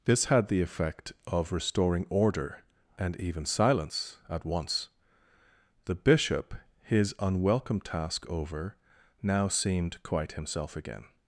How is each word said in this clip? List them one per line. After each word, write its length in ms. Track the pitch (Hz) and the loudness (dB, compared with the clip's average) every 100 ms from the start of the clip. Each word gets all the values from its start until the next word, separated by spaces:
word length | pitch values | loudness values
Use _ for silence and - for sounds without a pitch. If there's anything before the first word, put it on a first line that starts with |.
This 200 | - 117 | 4 2
had 220 | - 131 104 | 6 4 4
the 140 | 95 | 2
effect 520 | 85 - 80 - - - - | 2 0 -4 -4 -14 -14 -4
of 240 | 87 80 | -2 0
restoring 560 | 87 - - 90 87 - | -2 -2 2 4 2 0
order, 540 | 98 107 85 69 - _ _ _ - | 2 2 2 -6 -10 _ _ _ -6
and 180 | 92 85 | -6 -4
even 280 | 90 80 | -6 -4
silence, 720 | 73 - 113 120 76 - - - - | -4 2 4 4 -2 -6 -8 -14 -8
at 160 | 82 | -6
once. 460 | 80 85 76 - - _ _ _ _ _ _ _ _ _ | -2 -4 -4 -6 -8 _ _ _ _ _ _ _ _ _
The 100 | - | -6
Bishop, 600 | 90 - 156 - 71 - - _ _ | 0 4 6 4 -2 -4 -14 _ _
his 320 | - 110 101 - | 0 2 2 0
unwelcome 600 | 95 92 95 123 - 101 | -2 2 2 2 0 -6
task 460 | - 82 80 - - | -4 -6 -4 -6 -6
over, 480 | 82 78 78 92 - _ _ _ _ | -6 -4 -6 -8 -10 _ _ _ _
now 260 | 101 98 98 | 0 2 2
seemed 560 | - 101 92 85 - | 0 0 2 0 -4
quite 300 | - 82 78 | -4 -2 -2
himself 440 | - 78 85 73 80 | -8 -6 -6 -6 -8
again. 280 | 65 53 57 _ | -10 -12 -14 _